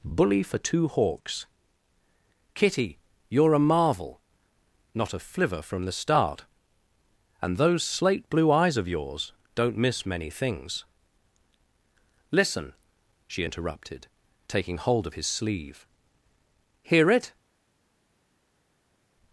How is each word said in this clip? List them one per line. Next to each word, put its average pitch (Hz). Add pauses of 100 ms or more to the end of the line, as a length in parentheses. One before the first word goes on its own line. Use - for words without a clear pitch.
"Bully 98
for -
Two 165
Hawks! - (1080)
Kitty, 131 (300)
you're 156
a 147
marvel. 147 (760)
Not 110
a 98
flivver 113
from 92
the 92
start. 113 (960)
And 90
those 165
slate -
blue 160
eyes 156
of 92
yours 73 (220)
don't 117
miss 120
many 85
things." 87 (1500)
"Listen!" 95 (540)
she -
interrupted, 82 (400)
taking 90
hold 113
of 90
his -
sleeve. 90 (960)
"Hear 165
it?" 240 (2000)